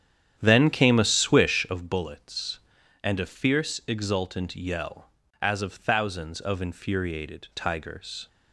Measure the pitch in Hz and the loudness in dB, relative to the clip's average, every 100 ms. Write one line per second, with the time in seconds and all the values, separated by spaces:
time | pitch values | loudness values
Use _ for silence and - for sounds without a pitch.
0 | _ _ _ _ 107 113 156 - 127 117 | _ _ _ _ 6 6 6 6 6 6
1 | 107 - - 143 82 - - 90 87 95 | 4 2 4 4 6 0 -4 -8 -4 -4
2 | 78 71 _ - - - _ _ _ _ | -6 -12 _ -12 -10 -12 _ _ _ _
3 | 101 95 90 - 135 143 156 - - 110 | -4 -2 -4 -2 0 0 -2 -8 -6 -6
4 | 101 98 92 92 90 98 90 85 73 - | -2 -2 -4 -6 -8 -6 -6 -6 -6 -12
5 | - _ _ _ 101 104 98 - - 110 | -20 _ _ _ -2 -2 -6 -6 -2 0
6 | 107 90 80 80 - 95 90 - - 95 | -2 -6 -10 -8 -6 -4 -4 -6 -4 -4
7 | 90 78 76 80 - - 90 82 78 - | -4 -6 -10 -14 -14 -6 -4 -4 -8 -14
8 | - - - _ _ | -14 -16 -16 _ _